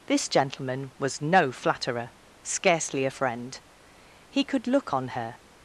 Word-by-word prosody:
This 285 +2 +2
gentleman 135 -1 -1
was 135 +2 -3
no 155 -1 +5
flatterer, 120 -1 -2 0.3
scarcely 160 -7 +2
a 135 - +1
friend. 130 -2 -4 0.7
He 275 0 +2
could 270 -1 -2
look 260 - +1
on 130 -2 -1
her. 115 0 -7
135 Hz, 140 wpm, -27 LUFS, 130-180 Hz, 0.7 s, no